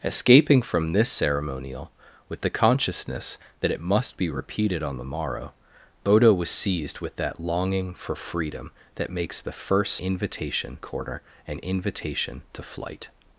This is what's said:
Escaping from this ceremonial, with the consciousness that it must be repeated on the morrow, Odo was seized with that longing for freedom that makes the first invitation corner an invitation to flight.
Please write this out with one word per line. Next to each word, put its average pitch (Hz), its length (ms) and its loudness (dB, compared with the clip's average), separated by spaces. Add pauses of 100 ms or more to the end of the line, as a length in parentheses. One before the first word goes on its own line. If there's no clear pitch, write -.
Escaping 131 600 6
from 82 300 0
this 110 180 4
ceremonial, 71 800 -2 (360)
with - 140 -8
the 95 80 0
consciousness - 880 0 (220)
that 85 120 0
it - 80 -4
must 95 380 0
be 87 120 0
repeated 85 520 -2
on 69 160 -4
the 62 60 -8
morrow, 67 500 -6 (520)
Odo 110 280 8
was 87 160 0
seized 85 500 0
with - 180 -6
that 73 220 -4
longing 92 540 -2
for - 220 -6
freedom 76 560 -6 (240)
that - 160 -4
makes 87 300 -2
the - 100 -6
first - 500 0
invitation 92 840 -4
corner 64 400 -8 (240)
an - 140 -6
invitation 90 840 -4 (100)
to - 100 -10
flight. - 460 -12 (300)